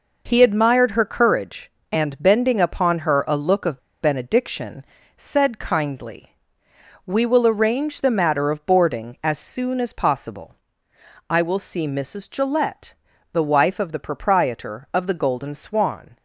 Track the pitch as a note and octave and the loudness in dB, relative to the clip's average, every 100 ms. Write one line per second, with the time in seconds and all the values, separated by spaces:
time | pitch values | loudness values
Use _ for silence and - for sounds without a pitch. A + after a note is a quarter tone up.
0 | _ _ - A#3+ B3 G#3 A3+ B3 B3 G#3 | _ _ 0 4 4 4 2 4 2 0
1 | A3 - A#3 C3 G2 - - _ _ D#3+ | -2 2 2 2 -2 -14 -18 _ _ -2
2 | D3+ C#3 D#3+ A3 B3 A3+ F3 - F3+ E3+ | -2 2 4 4 2 2 0 0 0 0
3 | D#3 C#3+ - D3 D3 G3 F3+ C#3 _ _ | 2 0 2 -2 2 0 0 -6 _ _
4 | D3 C#3 B2 A#3 - - A2 A#2 - _ | -2 0 0 0 0 -10 -10 -12 -20 _
5 | _ _ - C#4+ C#4 A3+ - E3+ D3 C3+ | _ _ 0 2 0 -2 -2 -2 -2 -6
6 | A#2 G2+ - _ _ _ _ _ - - | -12 -16 -20 _ _ _ _ _ -20 -20
7 | - G3+ A#3 B3 A#3 G#3 A3 B3 D4 - | -2 0 2 4 4 2 0 0 -4 -2
8 | C4+ G#3+ E3+ C#3+ C#3+ D3+ - F#3 E3+ A#2 | 0 2 2 2 0 -2 2 4 4 0
9 | A#2 B2+ D#3 D3+ - - B3+ B3+ A#3+ - | -10 -6 -2 -2 -2 -2 -4 -2 -4 -2
10 | E3+ C3+ - G2 D#2+ _ _ _ _ _ | 0 0 -4 -10 -16 _ _ _ _ _
11 | - - _ E3 E3 G3 - F3+ D3+ C#3 | -20 -20 _ 0 0 -2 -2 -2 -4 -4
12 | C3+ G3+ - - C4+ D4+ F#3+ - - _ | -4 -6 -8 -4 -2 0 -2 -6 -16 _
13 | _ _ _ E3+ D3+ C#3+ D#3+ F#3+ F3+ D3+ | _ _ _ -2 2 2 2 0 -6 -6
14 | - C#3 - F#3+ C#3+ A#2 A2+ G#2+ - F3+ | -8 -4 2 2 2 -4 -10 -12 -4 -4
15 | F3+ F3 C#3 B2+ C#3 C#3+ - G#3+ F3 G2+ | -2 -2 -2 -2 -6 -6 -4 0 -2 -4
16 | - A#2 | -16 -20